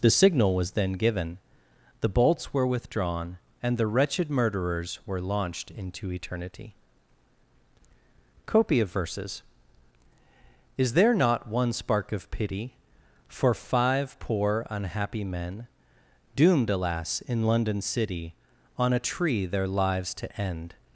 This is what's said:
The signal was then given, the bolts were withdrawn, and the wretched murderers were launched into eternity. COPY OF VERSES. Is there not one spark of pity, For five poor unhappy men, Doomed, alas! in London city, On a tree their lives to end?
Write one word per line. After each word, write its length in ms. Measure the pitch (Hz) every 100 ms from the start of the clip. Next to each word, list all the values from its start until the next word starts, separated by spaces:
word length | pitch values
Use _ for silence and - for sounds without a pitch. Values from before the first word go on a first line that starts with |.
The 80 | 117
signal 460 | - 190 160 101
was 160 | 92 90
then 220 | - 95
given, 440 | 92 110 104 82 87 _ _ _ _ _ _
the 80 | 113
bolts 420 | 110 127 165 -
were 140 | 139
withdrawn, 720 | 127 123 - 107 90 85 85 90 _ _
and 160 | 123 117
the 80 |
wretched 460 | 110 117 139 - 156
murderers 680 | 139 113 98 90 85 85 -
were 160 | - 92
launched 480 | 92 104 90 87 -
into 420 | 113 95 - 95
eternity. 640 | 90 - 87 90 - 107 - _ _ _ _ _ _ _ _ _ _ _ _ _ _ _ - -
COPY 320 | 220 220 131
OF 120 | 101
VERSES. 520 | 98 85 - 98 - - _ _ _ - _ _ _ _ _ - _ _
Is 180 | - 127
there 200 | 127 220
not 340 | 220 123 120 -
one 240 | 113 123
spark 400 | 110 - 107 -
of 200 | 101 -
pity, 420 | - 104 98 123 _ _ - _ _ _
For 260 | - 131
five 640 | 117 - 123 127 135 135 -
poor 460 | - 107 104 110 -
unhappy 520 | 104 95 110 101 110
men, 440 | 98 90 87 101 123 _ _ _ _ _ _
Doomed, 360 | - 170 165 110
alas! 500 | 95 90 82 82 - -
in 160 | 117
London 380 | 110 117 107 104
city, 520 | - - 110 87 82 - _ _ _ -
On 140 | 123
a 60 | 123
tree 460 | - - 175 110
their 220 | 92 98 95
lives 480 | 98 95 92 92
to 260 | - - -
end? 320 | 101 82 85 - _